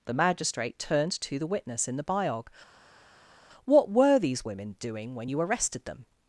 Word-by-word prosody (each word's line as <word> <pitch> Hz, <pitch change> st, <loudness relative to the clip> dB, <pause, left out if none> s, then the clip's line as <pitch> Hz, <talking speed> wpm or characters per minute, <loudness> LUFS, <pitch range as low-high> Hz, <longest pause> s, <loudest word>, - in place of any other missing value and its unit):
The 120 Hz, -, -6 dB
magistrate 155 Hz, -8 st, 0 dB
turned 150 Hz, +1 st, 0 dB
to 140 Hz, -, -4 dB
the 160 Hz, -, -4 dB
witness 130 Hz, -, -2 dB
in 125 Hz, -, -6 dB
the 145 Hz, -, -5 dB
biog." 185 Hz, -, -2 dB, 1.2 s
What 280 Hz, -4 st, +7 dB
were 270 Hz, +5 st, +7 dB
these 125 Hz, -, -2 dB
women 100 Hz, -2 st, -10 dB
doing 115 Hz, +1 st, -8 dB
when 120 Hz, +3 st, -8 dB
you 140 Hz, +5 st, -2 dB
arrested 230 Hz, +8 st, -1 dB
them?" -, -, -13 dB
145 Hz, 170 wpm, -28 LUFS, 120-185 Hz, 1.2 s, What